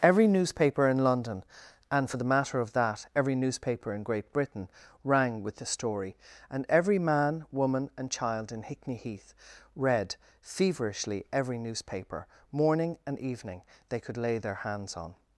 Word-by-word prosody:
Every 185 Hz, +7 st, +9 dB
newspaper 165 Hz, -8 st, +5 dB
in 130 Hz, 0 st, +3 dB
London 120 Hz, -6 st, +2 dB, 0.5 s
and 140 Hz, -2 st, +3 dB
for 130 Hz, -, -4 dB
the 125 Hz, -1 st, -2 dB
matter 135 Hz, 0 st, +3 dB
of 115 Hz, -2 st, -3 dB
that, 115 Hz, -4 st, +1 dB
every 135 Hz, -1 st, +3 dB
newspaper 130 Hz, -3 st, -1 dB
in 105 Hz, +1 st, -6 dB
Great 110 Hz, -3 st, -3 dB
Britain 130 Hz, -10 st, -2 dB, 0.3 s
rang 130 Hz, -6 st, +3 dB
with 105 Hz, -, -7 dB
the -, -, -11 dB
story, 100 Hz, -5 st, -3 dB, 0.4 s
and 135 Hz, 0 st, -3 dB
every 190 Hz, +5 st, +6 dB
man, 155 Hz, -1 st, +2 dB
woman 135 Hz, 0 st, +1 dB
and 130 Hz, 0 st, -7 dB
child 115 Hz, -3 st, -2 dB
in 110 Hz, -1 st, -8 dB
Hickney 135 Hz, -1 st, -8 dB
Heath 105 Hz, -2 st, -11 dB, 0.4 s
read 120 Hz, -7 st, +1 dB, 0.3 s
feverishly 110 Hz, -, -1 dB
every 130 Hz, -3 st, 0 dB
newspaper, 110 Hz, -4 st, -7 dB, 0.2 s
morning 155 Hz, +3 st, +3 dB
and 140 Hz, -1 st, -4 dB
evening, 120 Hz, -8 st, -7 dB, 0.3 s
they -, -, -3 dB
could 120 Hz, -, -9 dB
lay 115 Hz, -1 st, 0 dB
their 105 Hz, -3 st, -5 dB
hands 105 Hz, -3 st, -5 dB
on. 85 Hz, 0 st, -11 dB
125 Hz, 160 wpm, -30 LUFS, 110-140 Hz, 0.5 s, Every